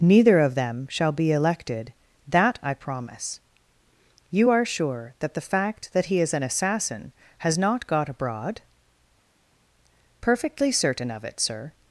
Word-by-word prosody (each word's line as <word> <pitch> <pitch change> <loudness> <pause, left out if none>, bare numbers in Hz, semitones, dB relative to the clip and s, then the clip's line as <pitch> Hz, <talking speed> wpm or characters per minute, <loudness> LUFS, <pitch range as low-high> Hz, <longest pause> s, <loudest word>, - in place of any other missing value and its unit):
Neither 205 +1 +9
of 140 -4 +3
them 125 0 -3
shall 160 +1 +1
be 160 +1 +1
elected, 145 -7 -1 0.3
that 175 - +4
I 140 - -2
promise. 130 -3 -8 0.9
You 225 +6 +5
are 235 -1 +5
sure 130 - -4
that 155 - -5
the 165 - -5
fact 195 +5 -2
that 185 -1 +1
he 185 -1 +1
is 165 -1 +1
an 155 -3 -1
assassin 190 - -2 0.3
has 165 0 +1
not 210 +6 +1
got 150 -2 0
abroad?" 120 -5 -6 1.6
"Perfectly 280 +3 +1
certain 125 - +1
of 110 0 -11
it, - - -7
sir." 115 +7 -2
155 Hz, 145 wpm, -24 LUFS, 130-195 Hz, 1.6 s, Neither